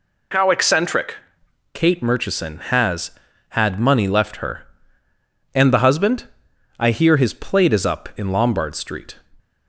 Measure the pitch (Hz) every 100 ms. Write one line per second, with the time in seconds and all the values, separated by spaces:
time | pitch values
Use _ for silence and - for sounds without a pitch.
0 | _ _ _ 190 190 180 - 170 170 -
1 | - - _ _ _ _ _ - 165 180
2 | 117 120 - - 80 78 - 123 110 85
3 | - - _ _ _ - 107 95 123 135
4 | 98 101 110 - - 58 - _ _ _
5 | _ _ _ _ _ 127 135 120 131 147
6 | 202 247 - _ _ _ _ - 120 110
7 | 160 151 123 - - 196 175 104 92 78
8 | - - 101 95 120 92 78 - - 76
9 | - - _ - _ _